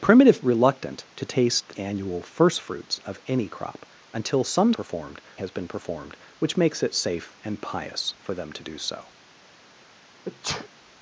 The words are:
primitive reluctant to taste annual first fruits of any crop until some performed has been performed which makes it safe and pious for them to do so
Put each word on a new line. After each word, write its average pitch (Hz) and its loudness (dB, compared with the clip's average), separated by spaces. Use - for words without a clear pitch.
primitive 240 8
reluctant 127 2
to - -8
taste - 0
annual 98 -6
first - 2
fruits - -10
of 101 -10
any 127 -2
crop - -14
until 120 0
some 220 2
performed 80 -8
has 95 -8
been 90 -8
performed 76 -10
which - -2
makes 165 2
it 123 -4
safe - -4
and 107 -6
pious - -8
for 95 -8
them 80 -10
to 76 -14
do 76 -12
so 71 -10